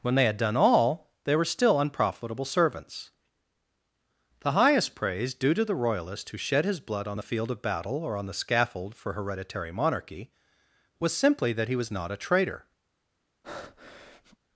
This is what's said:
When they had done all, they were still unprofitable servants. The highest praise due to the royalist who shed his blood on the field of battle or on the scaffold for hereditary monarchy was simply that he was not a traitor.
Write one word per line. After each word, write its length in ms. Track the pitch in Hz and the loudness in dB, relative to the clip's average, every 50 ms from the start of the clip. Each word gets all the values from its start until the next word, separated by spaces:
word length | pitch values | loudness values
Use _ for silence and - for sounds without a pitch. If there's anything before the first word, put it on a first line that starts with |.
When 140 | - 123 123 | 2 2 4
they 100 | 135 131 | 4 4
had 120 | 110 104 | 4 2
done 200 | 101 117 107 107 | 2 0 2 4
all, 540 | 127 175 240 254 156 117 123 156 170 _ _ _ _ _ | 4 6 6 6 6 4 2 0 -2 _ _ _ _ _
they 120 | 139 147 | 0 2
were 100 | 156 165 | 2 2
still 340 | - - - 247 233 165 139 | 0 0 2 4 4 4 4
unprofitable 680 | 143 147 - - 117 98 - - - 113 113 123 135 | 2 0 0 0 0 0 0 -4 -8 -8 -6 -6 -6
servants. 640 | - - 180 170 147 - 76 71 - - - - - _ _ _ _ _ _ _ _ _ _ _ _ _ _ _ _ _ _ _ _ _ _ _ _ _ _ | -2 2 2 2 2 2 -4 -12 -12 -16 -16 -16 -18 _ _ _ _ _ _ _ _ _ _ _ _ _ _ _ _ _ _ _ _ _ _ _ _ _ _
The 120 | - 143 139 | -2 0 2
highest 420 | 185 233 285 302 247 - - _ | 4 4 4 4 2 0 -2 _
praise 400 | - 110 98 90 92 117 131 127 | -2 -2 -2 0 -2 -4 -4 -4
due 180 | _ 131 139 165 | _ 2 2 2
to 100 | 196 226 | 2 0
the 120 | 220 190 | -2 -2
royalist 540 | 139 120 117 110 90 82 87 98 - - - | 0 0 0 0 -2 -4 -6 -8 -10 -10 -12
who 60 | - | -10
shed 280 | 101 - - 135 139 160 | -8 -4 0 0 2 2
his 140 | 196 202 156 | 0 -4 -4
blood 280 | - - 107 101 101 | -4 -4 -4 -4 -4
on 120 | 104 101 | -4 -6
the 80 | 104 | -8
field 280 | - - 120 110 113 117 | -6 -4 -4 -4 -2 -4
of 120 | 123 107 | -6 -4
battle 400 | - 110 95 85 85 95 127 151 | -2 -2 -2 -2 -4 -4 -6 -4
or 140 | 170 135 107 | -4 -4 -4
on 100 | 101 101 | -4 -4
the 80 | 98 95 | -6 -8
scaffold 600 | - - - 120 117 120 - - 92 90 101 113 | -8 -2 0 2 2 2 2 -2 -8 -8 -8 -12
for 200 | - - 107 90 | -8 -8 -6 -6
hereditary 580 | 104 98 101 98 92 92 - - 101 85 82 | -4 -4 -4 -6 -6 -8 -8 -8 -8 -8 -6
monarchy 580 | 85 104 135 160 135 90 - - - 82 - _ _ _ _ _ _ _ _ _ _ _ _ _ _ _ | -4 -2 0 0 0 -2 -6 -10 -14 -14 -14 _ _ _ _ _ _ _ _ _ _ _ _ _ _ _
was 180 | 165 165 - | -2 -2 0
simply 360 | - - 285 285 - - 120 | 2 2 2 2 2 0 0
that 160 | 113 110 110 117 | 0 0 -2 0
he 80 | 127 | 0
was 140 | 123 120 - | -2 -2 -4
not 200 | 104 95 85 87 | -4 -6 -4 -4
a 60 | 101 | -6
traitor. 500 | - - - 175 185 190 123 - - _ _ _ _ _ _ _ _ _ _ _ _ _ _ _ _ _ - - - - - _ _ - - - - - - - - _ _ _ _ _ _ _ | -8 0 2 2 2 2 0 -4 -10 _ _ _ _ _ _ _ _ _ _ _ _ _ _ _ _ _ -14 -14 -14 -14 -16 _ _ -20 -20 -20 -20 -20 -20 -20 -20 _ _ _ _ _ _ _